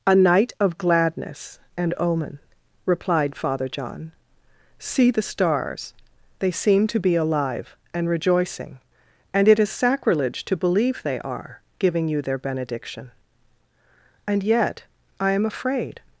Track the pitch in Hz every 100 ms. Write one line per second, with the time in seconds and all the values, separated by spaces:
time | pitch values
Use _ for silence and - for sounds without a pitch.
0 | - 190 185 180 240 - 196 165 180 170
1 | 165 165 - 143 - - _ - 175 -
2 | 175 165 151 143 _ _ _ _ - 175
3 | - 165 147 - 151 135 131 - 127 -
4 | 160 _ _ _ _ _ _ _ - -
5 | 247 233 - - 175 143 - - - -
6 | - _ _ _ 185 - 220 196 214 220
7 | 180 170 160 151 139 123 - _ _ 175
8 | 170 165 185 180 180 - - 127 _ _
9 | _ _ _ 196 202 214 208 - 247 277
10 | - 160 131 - - 180 180 185 247 254
11 | 151 127 - 120 - - _ _ 185 165
12 | 160 151 139 135 139 131 127 117 - -
13 | 123 _ _ _ _ _ _ _ _ _
14 | _ _ - 202 196 233 175 - - _
15 | _ _ 196 196 214 - 254 269 139 -
16 | _ _